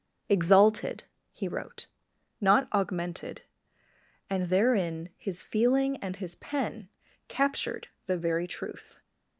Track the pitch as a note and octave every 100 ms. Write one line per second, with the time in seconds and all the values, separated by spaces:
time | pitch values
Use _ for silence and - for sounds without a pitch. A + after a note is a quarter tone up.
0 | _ _ _ G3 E3 G3 G#3+ G#3+ - -
1 | _ _ _ - F#3 F3 - - - _
2 | _ _ _ _ G3 G3+ - G3+ F#3 F3
3 | F3 E3+ - - _ _ _ _ _ _
4 | _ _ _ F#3+ F3 F#3 A#3+ A3+ E3+ D#3+
5 | E3 _ - F3 - G#3 A#3+ C4+ C4+ C4+
6 | F#3+ F#3+ F3+ - - C#4+ F#3 - - _
7 | _ _ _ - C#4 C#4 - - - _
8 | - F3+ E3+ E3 F3 - F#3+ - - -
9 | _ _ _